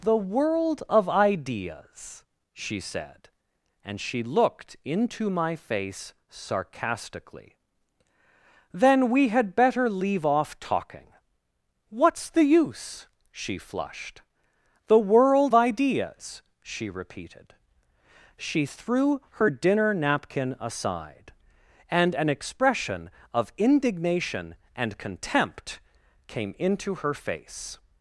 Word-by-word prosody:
"The 225 +3 +3
world 300 +10 0
of 215 -2 +5
ideas!" 135 - -2 0.3
she - - -6
said, - - -10 0.6
and 100 0 -9
she 120 -2 -4
looked 155 - 0
into 215 - -2
my 165 -3 -1
face 95 - -7
sarcastically. - - -8 1.2
"Then 260 +5 +5
we 275 +2 +5
had 225 -6 +1
better 250 -1 +4
leave 190 -2 -2
off 150 -1 0
talking. - - -6 0.8
What's 320 +9 +2
the 325 -2 +5
use?..." 315 +2 +2 0.3
She - - -7
flushed. - - -10 0.6
"The 220 - +8
world 260 +6 +6
ideas!" 245 +3 +1 0.2
she 110 - -8
repeated. 90 -2 -14 0.8
She 155 -4 -2
threw 265 - 0 0.2
her 215 - +6
dinner 200 - +2
napkin 145 -4 -2
aside, 90 - -7 0.6
and 175 +1 +3
an 155 - 0
expression 135 - -1 0.2
of 120 -3 -1
indignation 175 - +1 0.2
and 115 -5 -4
contempt 95 -5 -3 0.5
came 100 -2 -7
into 195 +3 -2
her 145 -1 -1
face. - - -9
190 Hz, 100 wpm, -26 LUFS, -, 1.2 s, The